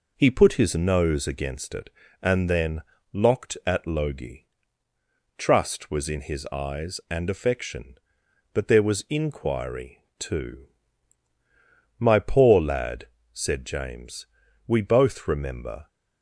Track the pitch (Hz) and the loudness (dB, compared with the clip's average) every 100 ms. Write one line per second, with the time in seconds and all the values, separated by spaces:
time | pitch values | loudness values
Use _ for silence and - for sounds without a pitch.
0 | _ _ 139 - 196 - 98 82 90 92 | _ _ 2 6 4 6 0 2 2 2
1 | 82 73 76 69 69 65 - - - _ | 2 0 -4 -6 -8 -8 -12 -14 -14 _
2 | _ _ 95 92 87 87 80 80 - _ | _ _ -2 0 2 0 0 -6 -12 _
3 | _ 98 113 131 - - - 90 82 78 | _ 0 2 0 -6 -6 -4 -4 -2 -4
4 | 73 67 60 64 _ _ _ _ _ _ | -4 -6 -14 -18 _ _ _ _ _ _
5 | _ _ _ - - 123 - - - 76 | _ _ _ -6 2 2 2 -10 -6 -6
6 | 76 73 67 71 - 71 71 71 80 - | -4 -6 -6 -8 -8 -8 -8 -8 -10 -12
7 | _ 85 87 95 123 123 - 65 64 - | _ -6 -4 -2 -2 -4 -8 -12 -14 -20
8 | _ _ _ _ _ 113 107 113 104 101 | _ _ _ _ _ -6 4 4 4 -2
9 | - 151 156 - - 65 64 64 62 - | -2 -4 -4 -4 -4 -4 -6 -8 -12 -20
10 | _ _ - 82 60 65 - _ _ _ | _ _ -6 -6 -6 -14 -20 _ _ _
11 | _ _ _ _ _ _ _ _ _ _ | _ _ _ _ _ _ _ _ _ _
12 | 117 107 - 139 127 98 76 67 60 58 | 2 2 4 6 8 6 4 -4 -6 -10
13 | - _ _ - - 71 64 71 65 60 | -16 _ _ -10 -4 -4 -6 -8 -8 -12
14 | 60 - - _ _ _ - 113 101 117 | -16 -18 -20 _ _ _ -2 -2 2 4
15 | 139 - - 73 67 62 62 53 - _ | 4 0 -4 -4 -4 -8 -12 -14 -18 _
16 | _ _ | _ _